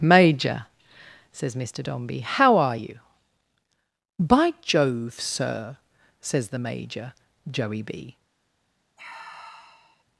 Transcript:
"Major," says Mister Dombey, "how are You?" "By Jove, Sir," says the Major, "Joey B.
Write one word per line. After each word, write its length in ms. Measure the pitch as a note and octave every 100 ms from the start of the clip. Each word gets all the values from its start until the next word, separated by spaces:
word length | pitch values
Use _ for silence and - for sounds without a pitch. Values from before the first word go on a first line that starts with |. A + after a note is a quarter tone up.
"Major," 600 | D#3 F#3 E3+ C#3 B2+ A#2+ - _ _ - - - _
says 240 | - C3+ A#2+
Mister 260 | B2 -
Dombey, 400 | C3+ B2+ B2 C3+
"how 380 | A2+ - C4+ G#3
are 180 | C3+
You?" 260 | A#2 A2 - _ _ _ _ _ _ _ _ _ _ _ -
"By 360 | E3 C4 E4+ -
Jove, 580 | - D#3+ C#3 A#2+ A#2 -
Sir," 560 | - - B2 A2+ A2 C3+ _ _ _ _
says 300 | - D3 A2+
the 80 | B2+
Major, 560 | A#2+ B2 A#2 - B2 _ _ _ -
"Joey 320 | C3+ G#2+ G#2+
B. 340 | G#2+ - C3 _ _ _ _ _ _ _ _ _ - - - - - - - _ _ _ _